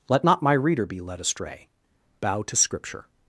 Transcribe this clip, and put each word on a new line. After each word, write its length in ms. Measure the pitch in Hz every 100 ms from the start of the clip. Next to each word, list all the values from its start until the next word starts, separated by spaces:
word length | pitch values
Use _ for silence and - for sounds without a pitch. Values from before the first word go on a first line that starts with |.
| -
Let 160 | 135
not 200 | 170 175
my 100 | 143
reader 320 | 143 147 156
be 160 | 95 92
led 180 | 90 90
astray. 480 | 85 - 80 - _ _ _ _ _ _
bow 240 | 104 104
to 140 | 104 -
Scripture. 500 | - 85 - - - _